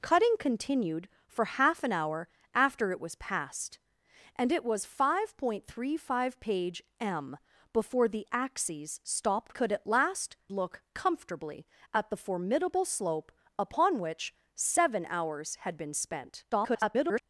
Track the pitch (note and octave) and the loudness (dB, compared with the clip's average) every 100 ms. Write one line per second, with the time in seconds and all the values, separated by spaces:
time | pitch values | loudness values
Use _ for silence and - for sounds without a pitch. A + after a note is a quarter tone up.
0 | - F4 A#4 A4 C#4+ A3+ - C#4 F3+ D#3+ | 4 6 6 4 0 -2 0 0 0 -2
1 | F3+ _ _ - A3 - C#4 E4 C4 F3+ | -8 _ _ -2 -2 4 4 4 -2 0
2 | D#3 D#3 E3+ _ _ - C4+ - G3+ F#3 | 0 -4 -8 _ _ 2 2 2 -2 0
3 | E3 - - F#3 C#3 - - - _ _ | -6 -10 -4 -4 -4 -8 -10 -12 _ _
4 | _ - - - B3 E4+ A#3 G#3+ - - | _ -20 -14 -2 2 2 0 -2 -4 0
5 | C4+ F4 G#4+ - B3+ G#3 - - C4 D#4+ | 2 2 -2 -2 -2 -2 -8 -6 -4 -4
6 | - B3 B3+ - A3+ F#3+ F3+ E3+ _ _ | -2 -2 -2 -4 -2 0 -2 -6 _ _
7 | G#3+ E3 C3+ C#3 _ _ _ A#3 - B3+ | -4 -4 -6 -12 _ _ _ -2 2 2
8 | A#3 G#3+ - A#3+ C4 - - D#3 D3+ - | 2 2 -4 -4 -4 -4 -4 -4 -8 -10
9 | - - A3+ G3+ - - A3+ G#3 - A#3 | -6 -2 2 0 -2 -2 0 0 2 2
10 | D#4 F#4+ - - _ G3 F3+ - _ - | 2 0 -8 -12 _ -4 -4 -6 _ -2
11 | F#4+ E4+ - E3 D#3 D3 - _ - A3 | 0 0 -6 -8 -8 -10 -16 _ -2 -2
12 | G#3 G#3+ - F3+ F3+ C#4 F4+ F#4 F#4 - | 0 -6 -2 -2 2 2 2 0 0 -2
13 | F#3 D#3 - _ _ - G3 - F#4 C#4 | -2 -2 -6 _ _ -6 -4 4 4 4
14 | E3 E3 - _ _ - - - E4+ G#3+ | -2 -6 -10 _ _ -4 0 4 4 2
15 | E3+ F3 D#3+ D3 D#3 - F#3+ D#3+ D3+ D3+ | -2 -2 -2 -4 -8 -6 -8 -6 -6 -6
16 | - D#3 - - _ G#3+ A3 A#3 G#3+ A#3+ | -6 -6 -8 -16 _ 0 2 2 2 2
17 | D4+ D4+ | 2 0